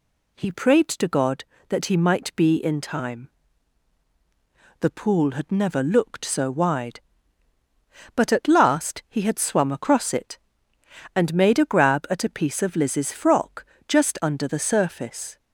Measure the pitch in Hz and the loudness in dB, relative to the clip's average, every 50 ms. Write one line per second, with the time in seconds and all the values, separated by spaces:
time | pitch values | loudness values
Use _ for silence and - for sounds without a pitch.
0 | _ _ _ _ _ _ _ _ - 196 175 - - 254 277 330 320 - - - | _ _ _ _ _ _ _ _ -8 -8 -8 -2 2 4 4 4 4 0 -2 -4
1 | 202 175 - 147 131 131 135 - - _ _ _ _ _ 190 170 - - 196 170 | -2 0 2 2 2 0 -2 -4 -10 _ _ _ _ _ -6 -4 -2 0 0 2
2 | 170 180 185 - - - _ - 170 160 160 156 - 160 151 147 143 - - 147 | 4 2 2 0 -2 -8 _ 0 2 2 2 2 0 -2 -4 -4 -6 -8 -8 -8
3 | 127 123 120 117 127 _ _ _ _ _ _ _ _ _ _ _ _ _ _ _ | -8 -8 -10 -12 -16 _ _ _ _ _ _ _ _ _ _ _ _ _ _ _
4 | _ _ _ _ _ _ _ _ _ _ _ _ _ _ _ _ - 160 _ - | _ _ _ _ _ _ _ _ _ _ _ _ _ _ _ _ -4 -4 _ -2
5 | - 214 202 175 147 143 131 143 156 _ 190 196 208 190 - 139 131 147 202 247 | -2 0 2 2 0 0 -2 -4 -6 _ -2 -2 -2 -2 -2 -2 -2 2 0 0
6 | 226 _ - - - - - - 135 131 127 147 175 175 156 131 120 120 - - | 0 _ -12 -14 -10 -6 -4 -4 -4 -4 -2 -2 -2 0 0 -4 -6 -10 -14 -18
7 | _ _ _ _ _ _ _ _ _ _ _ _ _ _ _ _ _ _ _ - | _ _ _ _ _ _ _ _ _ _ _ _ _ _ _ _ _ _ _ -20
8 | - - _ - 226 - 226 185 - - 320 349 226 135 135 160 - - - - | -20 -6 _ -2 2 2 2 0 2 4 6 6 6 4 4 0 -4 -10 -12 -12
9 | _ _ - 226 190 214 220 - - - - 165 139 139 139 - - - 285 240 | _ _ -6 -4 -2 -2 -2 -2 -6 -2 0 0 0 0 -2 -6 0 0 0 0
10 | - - - - - _ - _ _ _ _ _ _ _ _ _ _ _ - - | 0 -4 -6 -6 -8 _ -20 _ _ _ _ _ _ _ _ _ _ _ -20 -20
11 | - - _ 190 175 165 165 180 190 202 240 294 302 _ - 180 143 135 135 143 | -20 -6 _ -2 0 0 2 2 4 4 4 2 0 _ 4 4 4 4 4 0
12 | - - 185 - - - _ - 165 143 - - 202 190 - 170 147 131 - 151 | -2 -6 -6 -4 -4 -8 _ -2 -4 -4 -2 -4 -6 -4 0 -2 -2 0 -2 -4
13 | 139 - - - - 320 311 - - _ _ - - _ _ _ _ - - 302 | -4 -4 -8 -2 2 2 2 2 0 _ _ -20 -20 _ _ _ _ 0 2 2
14 | 285 - - - - 151 147 139 147 135 - 143 - - 226 214 190 165 - - | 2 2 -4 -4 -2 -2 -2 -2 -4 -4 -4 -4 -2 0 2 2 0 0 -4 -8
15 | 123 113 - - - - - _ _ _ | -12 -10 -10 -12 -14 -14 -16 _ _ _